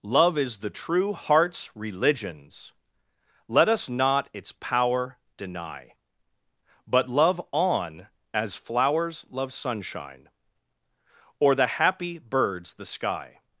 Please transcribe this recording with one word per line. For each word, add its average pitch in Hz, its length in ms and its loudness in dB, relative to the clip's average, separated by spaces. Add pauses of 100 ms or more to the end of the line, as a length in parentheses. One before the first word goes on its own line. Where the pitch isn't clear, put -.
Love 156 340 4
is 127 200 -2
the 104 120 -6
true 180 440 -2
heart's 165 640 2
religions! 101 960 -4 (760)
Let 147 220 4
us 220 180 0
not 131 460 0
its 98 180 -12
power 127 680 -2 (180)
deny. 85 560 -10 (960)
But 123 220 2
love 160 300 4 (120)
on 101 560 -2 (260)
as 110 220 -2
flowers 147 720 -2
love 131 240 -4
sunshine, 76 760 -8 (1120)
Or 139 140 6
the 127 140 4
happy 175 500 0
birds 113 580 -2
the 101 100 -14
sky." 78 560 -6 (180)